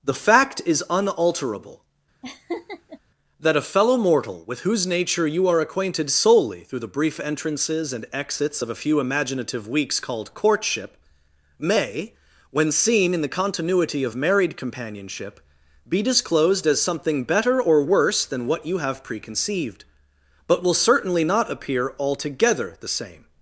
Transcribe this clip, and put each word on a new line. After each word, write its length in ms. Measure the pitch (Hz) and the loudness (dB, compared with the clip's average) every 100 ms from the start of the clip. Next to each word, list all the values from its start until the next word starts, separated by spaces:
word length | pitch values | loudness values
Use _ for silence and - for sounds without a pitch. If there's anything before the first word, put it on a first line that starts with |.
The 100 | - | -4
fact 480 | 127 - 233 269 - | -2 6 6 6 -2
is 180 | 175 147 - | -2 -2 0
unalterable, 920 | 180 202 175 170 165 131 98 - - _ _ _ _ 254 - _ 339 - 381 _ - _ _ _ _ | -2 0 0 0 0 -4 -6 -10 -20 _ _ _ _ -20 -20 _ -10 -10 -16 _ -20 _ _ _ _
that 200 | 156 151 | 0 0
a 40 | |
fellow 360 | - 190 226 254 | 2 2 4 4
mortal 440 | 190 151 113 90 87 | 4 4 2 -10 -10
with 140 | 123 | -4
whose 260 | 185 220 180 | -2 0 0
nature 400 | 175 175 - 160 | -2 -2 0 0
you 200 | 165 180 | 2 2
are 140 | 170 | 2
acquainted 480 | 156 - 190 165 151 | 0 -2 -4 -4 -2
solely 540 | - 214 233 127 90 | 2 6 6 4 -6
through 160 | - 127 | -10 -8
the 100 | 110 | -6
brief 320 | 135 156 - | -2 -2 -2
entrances 720 | 147 147 160 147 - 160 156 | -6 -4 -4 -4 -2 -2 -4
and 140 | 123 113 | -8 -6
exits 520 | 135 143 - 147 - | -8 -6 -4 -4 -2
of 100 | 117 | -6
a 60 | 110 | -4
few 240 | 147 151 | 0 0
imaginative 680 | 127 139 131 131 117 123 104 | 2 -2 -2 -4 -6 -8 -4
weeks 320 | 147 139 - | -4 -2 -6
called 340 | - 120 104 | -4 -6 -8
courtship, 640 | - 214 208 - - 95 _ _ _ _ _ _ _ | 0 2 2 -2 -6 -8 _ _ _ _ _ _ _
may, 540 | 156 214 120 113 220 _ _ _ _ | 0 0 0 -6 -10 _ _ _ _
when 180 | 139 156 | 0 0
seen 440 | - 214 226 180 | 2 2 4 2
in 60 | 180 | 0
the 60 | 143 | -2
continuity 800 | - 196 185 165 185 165 143 | -2 -2 -2 0 0 0 -2
of 120 | 127 | -4
married 440 | 113 151 202 180 139 | -2 0 2 0 -2
companionship, 840 | 127 123 113 104 98 - 101 - _ _ _ _ - | -10 -8 -10 -12 -12 -10 -12 -12 _ _ _ _ -2
be 140 | 180 | 0
disclosed 640 | 214 247 - 160 165 190 156 | 2 0 2 4 4 4 2
as 160 | 143 | 2
something 420 | - 165 160 147 | 0 -2 -2 -2
better 380 | 120 190 226 262 | 0 0 2 2
or 200 | 175 156 | 4 4
worse 440 | 143 185 156 214 - | 6 4 4 0 -4
than 200 | 131 120 | -4 -2
what 200 | 165 160 | -2 -2
you 120 | 180 | -4
have 260 | 139 123 | -4 -6
preconceived, 840 | - 107 107 110 - 196 127 92 - _ _ _ _ _ - | -8 -10 -8 -6 -4 -4 -4 -8 -20 _ _ _ _ _ 0
but 140 | 175 | 2
will 120 | 180 | 2
certainly 500 | - - 269 196 175 | 2 4 4 4 2
not 300 | 160 208 214 | 2 2 0
appear 420 | 139 - 127 131 - | -4 -2 -2 -2 -2
altogether 760 | 139 139 151 131 233 160 98 - | -2 -2 -4 2 2 2 -4 -8
the 80 | - | -8
same. 400 | - 101 82 _ _ | -8 -8 -14 _ _